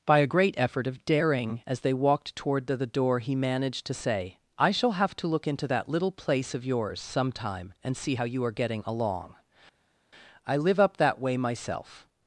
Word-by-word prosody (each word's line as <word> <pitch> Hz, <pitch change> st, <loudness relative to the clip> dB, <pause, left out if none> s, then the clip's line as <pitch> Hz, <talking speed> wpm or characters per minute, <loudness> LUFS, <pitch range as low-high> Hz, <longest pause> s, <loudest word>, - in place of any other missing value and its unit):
By 150 Hz, -1 st, +8 dB
a 145 Hz, -, +5 dB
great 185 Hz, +7 st, +4 dB
effort 125 Hz, +1 st, 0 dB
of 130 Hz, -1 st, -6 dB
daring, 135 Hz, -8 st, +2 dB
as 130 Hz, -3 st, -4 dB
they 130 Hz, -1 st, +2 dB
walked 140 Hz, +2 st, +2 dB
toward 140 Hz, -3 st, -2 dB
the 140 Hz, -, 0 dB
the 135 Hz, -, -2 dB
door, 130 Hz, 0 st, +1 dB
he 135 Hz, +3 st, -3 dB
managed 130 Hz, -1 st, -1 dB
to 135 Hz, -, -3 dB
say: 95 Hz, -5 st, -3 dB, 0.2 s
"I 175 Hz, -, +6 dB
shall 245 Hz, +5 st, +3 dB
have 195 Hz, -2 st, 0 dB
to 175 Hz, -, -4 dB
look 160 Hz, -2 st, -1 dB
into 145 Hz, -1 st, -2 dB
that 125 Hz, 0 st, 0 dB
little 175 Hz, +5 st, +1 dB
place 140 Hz, -8 st, -1 dB
of 130 Hz, -2 st, -6 dB
yours 120 Hz, -6 st, -2 dB
sometime 105 Hz, -, -4 dB
and 130 Hz, 0 st, -3 dB
see 140 Hz, -4 st, -2 dB
how 120 Hz, -1 st, -2 dB
you 125 Hz, +2 st, -3 dB
are 120 Hz, -, 0 dB
getting 115 Hz, -2 st, -3 dB
along. 110 Hz, -5 st, -4 dB, 1.1 s
I 135 Hz, -, +1 dB
live 185 Hz, +7 st, +3 dB
up 195 Hz, -1 st, +5 dB
that 150 Hz, -5 st, +4 dB
way 130 Hz, -1 st, 0 dB
myself." 120 Hz, -, -5 dB
130 Hz, 205 wpm, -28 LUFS, 120-150 Hz, 1.1 s, By